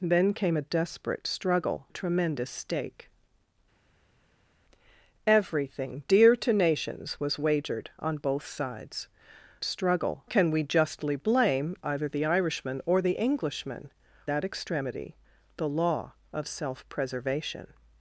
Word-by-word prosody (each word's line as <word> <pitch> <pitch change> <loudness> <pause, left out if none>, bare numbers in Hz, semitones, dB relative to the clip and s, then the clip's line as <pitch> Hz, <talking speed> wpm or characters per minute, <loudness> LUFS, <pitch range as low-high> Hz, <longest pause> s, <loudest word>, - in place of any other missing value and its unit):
Then 175 +3 +4
came 185 -6 +1
a 150 - -1
desperate 175 - -3
struggle 180 -6 0
a - - -13
tremendous 170 -8 -1
stake. - - -6 2.2
Everything 145 -10 +2
dear 225 +5 +9
to 235 0 +1
nations 170 -7 +1
was 145 0 -1
wagered 150 -5 -1
on 160 -1 -2
both 140 0 -2
sides: 125 -6 -6 0.6
struggle 180 -6 0
can 190 -7 +4
we 155 0 +1
justly 155 -1 +1
blame 180 - +2
either 145 0 -1
the 145 +1 -1
Irishman 155 -6 0
or 180 +2 +4
the 180 -1 +1
Englishman 155 - -2 0.3
that 145 +2 -1
extremity, 150 -8 -4 0.4
the 155 - -2
law 165 +2 -1 0.2
of 150 0 -4
self 135 -3 -6
preservation. 135 +2 -4
155 Hz, 115 wpm, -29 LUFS, 145-180 Hz, 2.2 s, dear